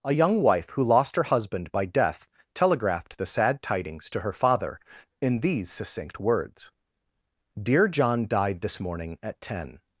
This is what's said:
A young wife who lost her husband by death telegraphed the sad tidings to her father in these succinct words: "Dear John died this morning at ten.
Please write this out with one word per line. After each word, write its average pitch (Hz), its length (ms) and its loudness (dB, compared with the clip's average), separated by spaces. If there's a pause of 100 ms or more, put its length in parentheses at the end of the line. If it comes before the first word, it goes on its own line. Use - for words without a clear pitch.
A 139 100 0
young 180 280 4
wife 95 300 4
who 135 120 0
lost 120 340 4
her 165 80 2
husband 101 480 -2
by 101 120 0
death 92 420 0 (280)
telegraphed 107 640 0
the 95 80 -4
sad 120 380 0
tidings 82 460 -6
to - 100 -4
her 98 120 -4
father 113 460 0 (420)
in 123 200 0
these 127 320 -2
succinct - 480 -6
words: 101 500 -4 (880)
"Dear 139 280 2
John 120 400 0
died 101 340 0
this - 160 -4
morning 85 440 -8
at - 180 -12
ten. 76 400 -10 (200)